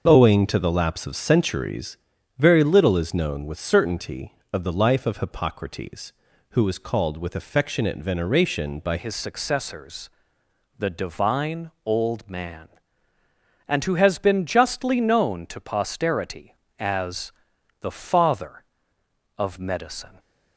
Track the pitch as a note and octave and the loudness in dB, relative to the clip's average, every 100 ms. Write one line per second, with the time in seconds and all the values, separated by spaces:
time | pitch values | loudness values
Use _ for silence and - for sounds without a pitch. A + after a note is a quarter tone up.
0 | E3+ C#3+ A#2 G2+ G2 G2 E2+ F2 E2 - | 10 10 10 6 4 2 2 0 -2 -4
1 | - - - E3 - D2+ G#1+ G#1+ F#2 - | -12 -10 4 4 4 -4 -4 -8 -12 -18
2 | _ _ _ - D#3 E3 D3 G3 D#3 F2+ | _ _ _ 2 6 6 6 6 6 4
3 | D#2 F2+ D2+ C#2+ D2 D#2 - G#3 E2+ F2 | 0 -2 -2 -4 -8 -10 2 2 2 -4
4 | - C2 C2+ _ _ G2 F2+ E2+ A2+ C3 | -6 -10 -12 _ _ -4 -2 0 2 2
5 | B2 G2+ F#2+ - D#2+ - - - G#1+ - | -2 -4 -8 -6 -8 -6 -12 -10 -12 -14
6 | - _ _ _ _ B2 G2+ F2 - A2+ | -20 _ _ _ _ -2 0 -2 -4 -2
7 | E2 D#2 E2+ - - D3 - - G#2 - | -2 -4 -8 -8 -4 -4 -2 -4 -4 -4
8 | E2+ F2 F2 C#3+ F3+ - D2 C#2+ F2 E2+ | -6 -4 0 0 0 -4 -6 -6 -6 -6
9 | - - G#2 - - C#3+ - D#2 C#2 - | -6 -10 -10 -10 -6 -6 -6 -16 -16 -20
10 | - _ _ _ _ _ _ _ G2+ E2+ | -20 _ _ _ _ _ _ _ -6 -4
11 | F#2 E2+ G2+ C3 D3+ E3 E3 _ - A2 | -8 0 0 0 -4 -8 -12 _ -2 0
12 | A2+ A#2 - F#2 F2 D#2+ D#2+ _ _ _ | 0 -4 -10 -10 -10 -12 -20 _ _ _
13 | _ _ _ _ _ _ - C#3+ F3+ F3 | _ _ _ _ _ _ -6 -4 -2 2
14 | G3 F3 G3+ G3 D#3 A#3 B3 - B3+ B3+ | 2 4 0 0 2 2 2 -2 -2 0
15 | A3 A#3 C#3+ F2+ E2+ A2+ - G#2+ G2 - | 2 2 0 -4 -10 -14 -6 -4 -4 -4
16 | E3 C3 F2+ D#2 C#2+ _ _ _ G2+ F#2+ | -2 -2 -6 -12 -18 _ _ _ -4 -4
17 | F#2 F#2 - _ _ _ _ _ G2+ - | -4 -8 -14 _ _ _ _ _ -10 -10
18 | - F3+ E3+ A2 D#2 - _ _ _ _ | 0 2 2 0 -8 -18 _ _ _ _
19 | _ _ _ - G2 F#2 F#2 F2+ D#2+ - | _ _ _ -6 -6 -6 -6 -6 -8 -14
20 | - - _ _ _ | -16 -20 _ _ _